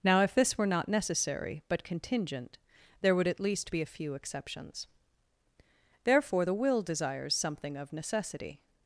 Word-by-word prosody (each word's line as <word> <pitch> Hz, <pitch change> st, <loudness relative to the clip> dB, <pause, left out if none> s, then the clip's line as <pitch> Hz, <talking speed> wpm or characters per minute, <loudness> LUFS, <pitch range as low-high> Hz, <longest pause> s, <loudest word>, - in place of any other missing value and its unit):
Now 190 Hz, 0 st, +7 dB
if 200 Hz, -, +3 dB
this 260 Hz, -1 st, +5 dB
were 210 Hz, -2 st, +2 dB
not 175 Hz, -2 st, 0 dB
necessary, 165 Hz, -6 st, 0 dB
but 175 Hz, -, -1 dB
contingent, 170 Hz, -, -4 dB, 0.4 s
there 190 Hz, -1 st, +6 dB
would 180 Hz, 0 st, +3 dB
at 175 Hz, -, 0 dB
least 200 Hz, -2 st, -2 dB
be 165 Hz, -2 st, -1 dB
a -, -, -4 dB
few 150 Hz, -1 st, -7 dB
exceptions. 135 Hz, -, -9 dB, 1.2 s
Therefore 245 Hz, -9 st, +5 dB
the 185 Hz, +1 st, +1 dB
will 245 Hz, 0 st, +2 dB
desires 150 Hz, -4 st, -1 dB
something 145 Hz, -3 st, -2 dB
of 145 Hz, +1 st, -11 dB
necessity. 170 Hz, +6 st, -5 dB
180 Hz, 155 wpm, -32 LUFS, 155-200 Hz, 1.2 s, Now